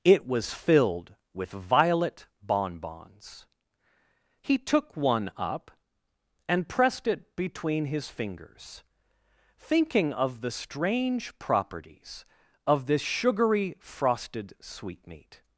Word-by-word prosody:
It 185 +1 +8
was 120 -5 -2
filled 130 - +3 0.2
with 95 0 -7
violet 160 - +2
bonbons. 95 -1 -5 0.9
He 275 -2 +2
took 295 +1 0
one 120 -9 +1
up - - -6 0.7
and 175 -1 +1
pressed 255 -1 +2
it 220 - -2
between 155 -4 -3
his 145 -1 -4
fingers, 95 -8 -10 0.7
thinking 285 - +2
of 130 -3 -2
the 125 - -4
strange 235 - -2
properties - - -4 0.4
of 145 -3 +3
this 150 -1 +2
sugary, 220 -6 +2
frosted 115 -5 -3
sweetmeat. 80 -4 -14
150 Hz, 100 wpm, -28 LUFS, -, 0.9 s, It